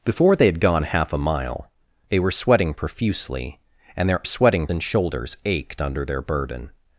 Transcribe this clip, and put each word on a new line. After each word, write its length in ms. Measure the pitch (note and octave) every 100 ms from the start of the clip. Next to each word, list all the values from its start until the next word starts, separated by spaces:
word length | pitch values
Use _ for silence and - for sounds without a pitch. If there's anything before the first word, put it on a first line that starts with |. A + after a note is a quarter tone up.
Before 320 | - - F3+
they 120 | G3 A2
had 120 | E2
gone 240 | F2+ E2
half 300 | D2+ E2+ D#2
a 40 | D2
mile, 520 | D2 D2+ B1+ - - _ _ _ _
they 80 | F#2+
were 140 | F#2
sweating 420 | - - A#2 E2+
profusely 840 | D2 D#2 - A2+ F#2+ - C2 B1+ - _ _ _
and 140 | - F#2+
their 180 | F2+
sweating 420 | - - B2 F2 D#2
and 140 | E2
shoulders 540 | - A2+ F2 C2 A#1+ -
ached 360 | G#2 F2 - -
under 240 | C#2+ C#2
their 160 | C#2 C2+
burden. 500 | - D2 C2 A#1+ A1+ _ _